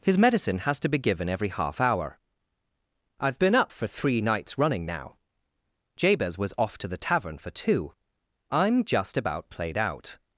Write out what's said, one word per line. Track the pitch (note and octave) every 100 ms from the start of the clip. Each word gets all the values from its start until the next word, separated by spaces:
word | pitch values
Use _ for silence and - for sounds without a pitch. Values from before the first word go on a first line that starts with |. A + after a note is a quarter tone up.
His | - F#3+
medicine | A#3+ A#3 - F#2
has | C#3 C#3+
to | D3+
be | C#3+
given | A#2+ F2 F2
every | F#2 G#2
half | F2+ D2+ D2+
hour. | B2+ G2+ C#2+ - _ _ _ _ _ _ _ _ _ _
I've | C3+ C3
been | F#3
up | B3 -
for | - A2
three | - C#3+ A#2
nights | G#2+ A2 - -
running | D3+ G#2 E2+
now. | E2 B1+ _ _ _ _ _ _ _ _ -
Jabez | F3 F#3+ F#2 E2+
was | G2+ -
off | A2 -
to | F#2+
the | F2
tavern | - E3+ F2 D#2+
for | -
two. | - - D#3 D2 _ _ _ _ _ _
I'm | C#3+ G3 B3
just | - A2 F#2+ -
about | G#2 D#2 -
played | - E2+ D#2+
out." | G#2+ C2+ - - _